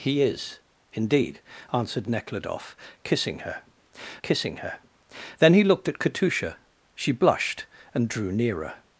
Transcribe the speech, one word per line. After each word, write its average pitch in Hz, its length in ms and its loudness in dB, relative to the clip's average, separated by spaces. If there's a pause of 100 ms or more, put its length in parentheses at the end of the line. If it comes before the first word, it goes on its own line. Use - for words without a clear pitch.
"He 139 200 2
is, - 380 -2 (320)
indeed," 113 480 0 (300)
answered 117 380 -2
Nekhludoff, 95 680 -6 (280)
kissing - 420 -2
her 85 160 -8 (600)
kissing - 400 -2
her. - 160 -10 (600)
Then 165 160 8
he 202 100 8
looked 196 240 2
at 147 100 -4
Katusha; - 600 -2 (360)
she - 200 -2
blushed, - 540 2 (260)
and 117 160 0
drew 98 240 -4
nearer. 101 500 -2 (160)